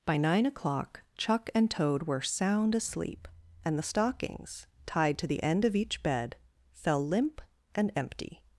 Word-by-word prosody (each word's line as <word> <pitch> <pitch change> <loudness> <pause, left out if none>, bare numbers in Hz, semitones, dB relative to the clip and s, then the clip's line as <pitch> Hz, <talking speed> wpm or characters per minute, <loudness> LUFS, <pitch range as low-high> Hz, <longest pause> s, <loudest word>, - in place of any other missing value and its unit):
By 165 -2 +2
nine 165 - +4
o'clock 145 - -3 0.2
Chuck 225 0 +1
and 225 0 +5
Toad 145 -3 +1
were 135 -4 -2
sound 210 +8 +2
asleep, 85 - -3 0.4
and 155 - 0
the - - -1
stockings, 220 - -2 0.2
tied 155 -3 +2
to 170 - -3
the 145 - -1
end 165 +8 +2
of 225 -3 +4
each 210 +3 -1
bed, 125 -6 -1 0.4
fell 140 - 0
limp 245 - 0 0.3
and 210 -1 +2
empty. - - -6
170 Hz, 160 wpm, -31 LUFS, 145-220 Hz, 0.4 s, and